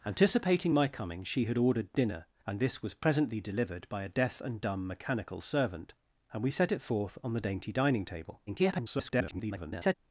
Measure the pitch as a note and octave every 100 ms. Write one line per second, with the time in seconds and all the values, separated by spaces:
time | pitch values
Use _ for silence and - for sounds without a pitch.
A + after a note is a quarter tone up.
0 | G#2 F#2+ G3 A#3 F#3 F3+ E3+ D3 C#3 -
1 | F#2 F2 F#2 C3+ A2 A#2+ B2 A#2 G#2 -
2 | A#2 E2+ - _ - G2+ B2+ - G#2+ -
3 | D#3+ D3 C3+ A2 G2+ G2+ A2+ F2+ - G2+
4 | G2 A#2+ B2+ - - A2+ G#2 F#2+ F#2 F#2
5 | - A#2 - F#2 - D3 A#2+ E2+ - -
6 | _ _ _ A2+ B2+ - F3+ F3 - A2
7 | G2+ - B2+ A2+ G2+ G2 - A2+ C#3 A#2+
8 | F2+ E2+ D#2 - - G2+ F#3+ F3 A#2 C3+
9 | - C3 F2+ - G#2+ G2 D#2 F2+ F#3+ F#3
10 | _